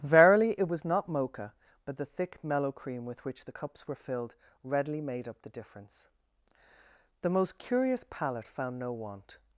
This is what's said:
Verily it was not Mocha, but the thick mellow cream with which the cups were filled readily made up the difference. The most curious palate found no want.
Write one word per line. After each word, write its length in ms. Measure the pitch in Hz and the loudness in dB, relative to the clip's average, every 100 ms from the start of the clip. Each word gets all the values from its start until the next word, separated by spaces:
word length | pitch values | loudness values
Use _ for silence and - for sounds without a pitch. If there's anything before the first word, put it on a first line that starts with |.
Verily 540 | 143 160 170 208 226 - | 8 10 10 10 4 0
it 100 | 180 | -2
was 160 | 170 | -2
not 240 | 165 185 190 | 0 -2 0
Mocha, 460 | 151 131 - 104 _ _ _ | -4 -4 -6 -14 _ _ _
but 120 | - 135 | -14 -10
the 80 | |
thick 380 | 139 - 180 - | -10 -6 -8 -6
mellow 280 | 156 143 139 | -2 0 0
cream 340 | - 139 123 | -4 -10 -8
with 180 | 120 117 | -10 -8
which 220 | 135 - | -10 -10
the 60 | - | -16
cups 400 | - 147 - - | -12 -12 -12 -12
were 80 | 143 | -10
filled 400 | - 123 117 - - _ | -6 -6 -6 -12 -20 _
readily 380 | 131 143 143 151 | -2 -2 -2 -6
made 260 | 147 123 117 | -6 -8 -8
up 160 | 110 | -14
the 60 | 110 | -14
difference. 580 | 117 104 104 104 - - _ _ _ _ _ - - - - _ _ | -14 -16 -20 -20 -20 -20 _ _ _ _ _ -20 -20 -20 -20 _ _
The 80 | 175 | 0
most 300 | 185 185 - | 0 0 -4
curious 460 | - 247 262 254 - | -2 0 2 -2 -6
palate 380 | - 147 120 - | -6 -4 -4 -8
found 320 | - 127 123 | -6 -6 -4
no 140 | 123 | -6
want. 460 | 120 107 101 - - _ | -6 -8 -12 -18 -20 _